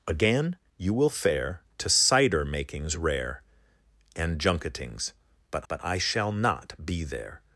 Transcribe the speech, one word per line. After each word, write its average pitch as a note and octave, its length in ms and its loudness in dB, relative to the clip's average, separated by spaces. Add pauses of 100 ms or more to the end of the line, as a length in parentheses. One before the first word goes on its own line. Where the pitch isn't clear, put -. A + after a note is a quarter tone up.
Again A#2 500 2 (200)
you F#2+ 160 0
will C#3 160 4
fare D2+ 540 0 (140)
To - 120 -6
cider A2+ 560 4
makings D2 520 -4
rare, C2+ 460 -2 (720)
And E2 240 -2
junketings; D2 760 -2 (380)
but D2+ 180 -4
but D#2 140 -6
I F2+ 160 -2
shall G#2+ 320 -2
not G#2 420 -2 (100)
be E2+ 200 -2
there. B1 380 -10 (140)